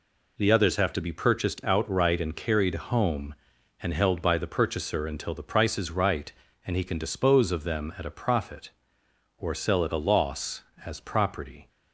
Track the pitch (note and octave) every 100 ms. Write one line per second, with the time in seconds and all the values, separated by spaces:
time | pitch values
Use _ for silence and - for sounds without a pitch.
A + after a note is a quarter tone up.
0 | _ _ _ - G2+ A2 G2+ F#2+ F#2 -
1 | E2+ D#2+ B2 A2 G#2 - A#2 G2 A2+ F#2
2 | E2+ E2+ D#2+ D2+ - G#2+ F#2+ E2 - A#2+
3 | F#2+ D2 D2 - _ _ _ _ F2+ D#2+
4 | G2 F2 F2 E2+ E2 - A2+ - - D#2+
5 | D#2 D#2 - D2 C#2+ G#2+ A2 - E2 E2+
6 | F#2+ D#2 - _ _ _ - F2+ F2+ E2+
7 | D#2 - C3+ C#3 F#2+ F2 D#2+ D#2 D2+ -
8 | D#2 - - A#2+ - E2 - _ _ _
9 | _ _ _ _ F2 D#2 - F#2+ D#2 E2
10 | E2 G2+ C#2+ C2+ - - _ - - D#2
11 | - A2+ G2+ - C#2 D#2 - _ _